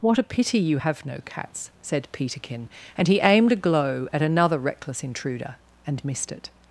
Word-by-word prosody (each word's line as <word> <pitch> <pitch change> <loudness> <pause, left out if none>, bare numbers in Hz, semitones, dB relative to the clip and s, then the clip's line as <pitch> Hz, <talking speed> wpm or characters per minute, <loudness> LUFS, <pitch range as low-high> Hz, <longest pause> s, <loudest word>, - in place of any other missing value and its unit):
"What 225 +2 +4
a 260 - +4
pity 245 -2 +1
you 160 -6 +2
have 150 +2 -3
no - - -9
cats!" - - -9
said - - -3
Peterkin; 125 -3 -7 0.3
and 180 - +3
he 195 +2 +6
aimed 220 +4 +7
a 245 - +5
glow 145 -8 +1
at 150 - 0
another 165 +1 +3
reckless 135 0 -5
intruder, 125 -1 -7 0.3
and 140 -2 -5
missed 135 -2 -4
it. - - -12
150 Hz, 190 wpm, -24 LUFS, 135-190 Hz, 0.3 s, aimed